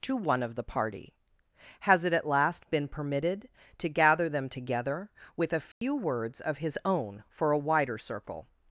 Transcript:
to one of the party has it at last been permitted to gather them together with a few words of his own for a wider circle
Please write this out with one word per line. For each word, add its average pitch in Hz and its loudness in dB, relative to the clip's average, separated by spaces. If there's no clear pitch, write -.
to 269 -2
one 156 2
of 117 -4
the 120 -4
party 110 -4
has 185 6
it 175 2
at 165 0
last 147 2
been 147 0
permitted 151 -4
to - -2
gather 160 4
them 139 -2
together 127 -4
with 170 0
a 160 0
few 262 -4
words 123 -2
of 147 -2
his 151 -2
own 110 -2
for 151 0
a 147 4
wider 147 0
circle - -8